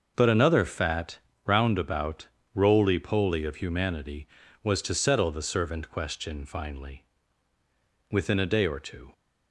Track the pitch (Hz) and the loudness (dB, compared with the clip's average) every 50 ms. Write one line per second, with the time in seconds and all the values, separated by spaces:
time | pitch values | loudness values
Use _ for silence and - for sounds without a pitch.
0 | _ _ _ - 123 117 110 110 131 165 170 127 87 - - - 95 82 82 82 | _ _ _ 4 4 6 6 6 6 6 6 4 2 0 -2 -2 -2 0 0 -2
1 | 82 - - - _ _ _ _ _ - 101 107 117 117 107 90 85 - 80 76 | -4 -8 -14 -20 _ _ _ _ _ 2 2 4 4 2 0 0 -2 -4 -4 -4
2 | 73 80 80 - - _ _ _ _ _ _ 101 98 104 107 107 104 98 92 85 | -4 -4 -6 -10 -16 _ _ _ _ _ _ 2 4 6 6 6 4 4 2 0
3 | - - 110 107 101 95 85 80 78 76 76 - 95 87 85 87 92 95 85 76 | -2 -2 0 0 0 0 -2 -2 -4 -6 -6 -6 -6 -4 -2 -2 -2 -2 -4 -6
4 | 69 71 73 73 73 _ - - - - - _ _ 107 101 - - - 92 - | -8 -10 -10 -12 -12 _ -20 -20 -20 -20 -20 _ _ 0 0 0 0 -4 -4 0
5 | - 139 139 117 92 82 76 78 78 - - 98 85 73 82 82 80 - - - | 2 2 2 2 2 0 -2 -4 -8 -4 -2 -2 -2 -2 -4 -8 -8 -8 -8 -8
6 | 80 73 - - - 85 78 73 69 - - 82 78 76 71 69 69 69 67 69 | -8 -8 -8 -10 -10 -10 -10 -10 -12 -10 -10 -10 -8 -8 -10 -12 -14 -14 -16 -18
7 | _ _ _ _ _ _ _ _ _ _ _ _ _ _ _ _ _ _ _ _ | _ _ _ _ _ _ _ _ _ _ _ _ _ _ _ _ _ _ _ _
8 | _ _ 107 101 90 - 107 98 95 85 107 110 101 82 71 69 - - - - | _ _ -2 -2 0 0 0 0 0 0 2 2 2 0 -2 -6 -10 -14 -16 -16
9 | 62 64 _ _ _ _ _ _ _ _ | -20 -20 _ _ _ _ _ _ _ _